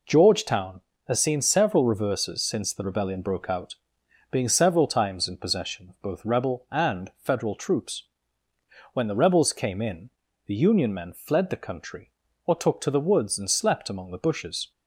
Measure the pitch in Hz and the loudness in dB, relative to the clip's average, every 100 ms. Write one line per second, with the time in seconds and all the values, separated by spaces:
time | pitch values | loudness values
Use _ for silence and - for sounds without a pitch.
0 | - 151 196 190 - 110 95 95 _ _ | 4 6 8 6 0 -2 -4 -12 _ _
1 | - 120 160 151 - 190 208 175 123 101 | -4 0 0 0 2 2 4 4 4 2
2 | 104 95 - 87 - 110 98 - 98 101 | 0 -2 -4 -4 -4 -4 -6 -6 -4 -2
3 | 95 95 95 92 - 90 90 - _ _ | -4 -4 -4 -4 -4 -6 -6 -20 _ _
4 | _ _ _ 131 123 - 175 170 143 - | _ _ _ -2 0 4 4 4 2 2
5 | 101 92 90 90 92 92 - - 92 - | -2 -2 -4 -4 -4 -4 -4 -10 -16 -10
6 | 101 87 104 120 131 123 _ 143 165 92 | -8 -6 0 0 0 -4 _ -2 -2 -4
7 | 95 _ - 127 113 98 - 151 - - | -10 _ -2 -2 -2 -6 -2 -2 -2 -12
8 | _ _ _ _ _ _ _ - - - | _ _ _ _ _ _ _ -20 -8 -4
9 | 110 101 175 175 139 - 117 95 113 82 | -2 2 4 6 2 0 -6 -4 -6 -6
10 | 131 _ _ _ - 104 175 220 120 95 | -16 _ _ _ -8 2 4 4 2 -2
11 | 87 - - 151 190 - - 85 - - | -10 -14 0 0 0 -6 -8 -10 -12 -16
12 | - _ _ _ - 170 165 - - 139 | -18 _ _ _ -4 0 0 0 -2 0
13 | 156 196 104 - 98 - 214 165 - 98 | 2 2 0 -6 -2 0 0 -2 -4 -10
14 | 90 90 160 151 85 - - _ | -10 -4 -2 -4 -8 -10 -12 _